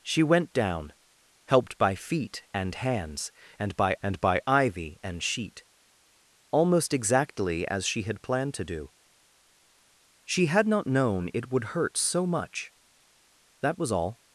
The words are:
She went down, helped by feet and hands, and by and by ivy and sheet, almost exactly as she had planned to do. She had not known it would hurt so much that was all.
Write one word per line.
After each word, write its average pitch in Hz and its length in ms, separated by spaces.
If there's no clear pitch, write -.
She - 200
went 165 300
down, 85 400
helped - 300
by 98 180
feet - 480
and 92 220
hands, 95 560
and 101 160
by 95 280
and 98 160
by 92 260
ivy 107 560
and 87 200
sheet, - 420
almost 170 420
exactly 107 760
as 95 180
she 110 180
had 104 180
planned 131 340
to 98 80
do. 80 280
She 180 220
had 202 220
not 214 200
known 117 460
it 120 180
would 127 240
hurt 165 220
so 180 280
much 160 460
that 165 140
was 139 120
all. 92 280